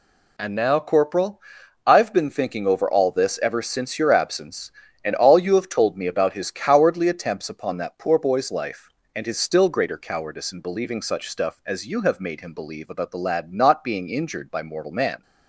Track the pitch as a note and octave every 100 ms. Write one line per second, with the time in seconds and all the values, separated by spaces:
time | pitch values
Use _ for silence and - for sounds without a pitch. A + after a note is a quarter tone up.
0 | _ _ _ - G#2 G#2 B2 D3+ D3+ D#3
1 | D3 F3 G3 G3+ - - - _ - E3
2 | A3+ F#3+ C#3+ - B2+ A2+ G2 F#2 G2 G2
3 | F#2 F2+ F#2+ - A2+ A#2 - - B2+ -
4 | D#3 G2+ D#2 - D2+ - - - _ _
5 | G#2 - B2+ E3+ F3+ F#3+ F#3 - G#2+ F#2
6 | F2+ F2+ F#2+ G2+ F2+ - - C#3+ D#3+ E3+
7 | E3+ F3 A#2+ G2+ - G#2 G#2 F2 E2 _
8 | D3+ D#3+ D3 C3 B2+ F2+ D2 - _ _
9 | _ A#2 G#2+ A2 - F3 F#3+ A#2 E2+ D#2+
10 | - E2+ D#2 D2+ - F2+ F2+ F2+ A#2 A2+
11 | - F2 - - E2 _ - F#2+ A2+ A3
12 | F#3 - F2+ D#2+ F2+ D#2+ D2+ D#2 D#2 F2+
13 | F2 F2+ F2+ E2+ E2 F#2+ C3 D3+ B2+ G2+
14 | F2 A#2+ D#3+ E2 C#2+ D#2+ D#2+ D#2 D2+ F#2
15 | B2+ B1+ _ _